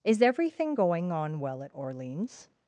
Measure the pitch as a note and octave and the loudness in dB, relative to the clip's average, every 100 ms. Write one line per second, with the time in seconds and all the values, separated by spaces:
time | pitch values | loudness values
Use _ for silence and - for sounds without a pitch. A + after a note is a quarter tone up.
0 | G3+ A3 A#3+ B3+ E4 - D#4 C4+ F3+ E3+ | 2 6 4 4 -2 0 -2 2 2 2
1 | F3+ E3 D3+ D#3 C3+ C3 C#3 C#3 C3+ C3 | -2 -2 -2 -4 -4 -6 -10 -10 -8 -8
2 | B2+ C#3+ A#3+ - - _ | -8 -6 -6 -8 -20 _